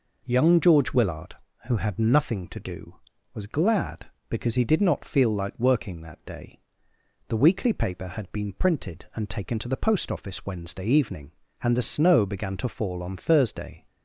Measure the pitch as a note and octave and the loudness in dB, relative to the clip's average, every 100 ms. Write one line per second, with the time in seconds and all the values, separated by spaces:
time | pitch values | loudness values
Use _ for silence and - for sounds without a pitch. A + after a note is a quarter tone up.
0 | _ _ - B2 D#3 F3 F3 D3+ - B2+ | _ _ -2 2 6 6 6 4 4 2
1 | G2+ D#2 D#2+ - _ _ - A#2 A2 F#2 | 2 -2 -10 -18 _ _ -2 0 0 0
2 | A2+ C#3+ - G2+ F2+ - - F2 F2 E2+ | 2 2 2 -6 -6 -10 -8 -10 -12 -18
3 | _ _ _ A2+ G#2 D3 G3 G#3+ G2+ D#2 | _ _ _ -8 -6 0 0 0 -2 -8
4 | - _ _ A2 B2 B2 A#2 D#3 G3 D3 | -16 _ _ -2 0 0 2 2 2 0
5 | - C#3+ A#2+ G#2 G2 - B2 B2+ - E2+ | 0 2 2 0 -4 0 2 2 -2 -10
6 | D#2+ - - D#2+ D#2+ - _ _ _ _ | -10 -14 -12 -12 -12 -20 _ _ _ _
7 | _ _ _ A2+ D3 F#3+ B2 A2 G#2+ F2+ | _ _ _ 4 4 4 -2 0 -2 -2
8 | F#2 - G2 G#2+ G#2 - F#3 E3+ G2 E2+ | -8 -8 -6 -6 -6 0 2 2 -4 -10
9 | - - G#2 - G2 A2+ A#2+ C3 - A3 | -10 -6 -4 -4 -4 -4 -4 -2 0 2
10 | - F2 G2 - - F2+ E2+ - G2 D3 | 0 -4 -6 -6 -6 -6 -6 -4 2 2
11 | C3+ E2+ C#2+ _ _ _ A#2+ B2 - - | 2 -6 -10 _ _ _ 0 2 0 2
12 | E3+ D3 G2 G2 G2 F#2+ A#2+ - G2+ F2+ | 4 4 2 -4 -6 -4 -6 -4 -4 -4
13 | F2 F#2+ - D#3+ B2+ - D2+ D2+ _ _ | -6 -6 0 2 2 -2 -12 -14 _ _